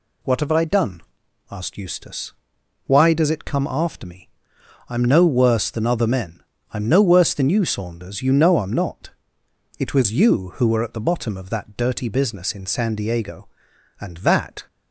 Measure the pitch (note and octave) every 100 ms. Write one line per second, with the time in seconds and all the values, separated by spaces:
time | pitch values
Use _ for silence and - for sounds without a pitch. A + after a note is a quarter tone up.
0 | _ _ - B2+ D3 D#3+ E3 G3+ B2+ E2+
1 | - _ _ _ _ G2 - - F#2+ -
2 | - - - _ _ _ _ _ - C3+
3 | E3 D#3+ D3+ D#3 - C#3 C3+ C3 E3+ -
4 | F2+ F2 _ _ _ _ _ - - A#2+
5 | A#2+ D3 F3 B2 B2+ A#2 - A#2 A2+ A#2+
6 | A2+ C3 F2 E2 _ _ _ G#2+ G#2+ E3+
7 | G3 F3+ E3+ - C3+ G#3 F#3 - F2+ E2+
8 | F2 G2+ C3 C#3 E3 D3+ F#2+ B2 E3+ -
9 | - _ _ _ _ _ _ _ - C#3
10 | A2 A2+ A3+ B2 F#2 - A#2 A2+ A2+ A2+
11 | A#2 E3+ A#2+ F#2+ F#2 A2 - - B2 B2
12 | A#2 A#2 C3 F2+ - G2 F#2 - A#2 G#2+
13 | G#2+ A#2 G2+ E2+ - _ _ _ _ _
14 | G2 E2+ A2 F3+ F2 - - _ _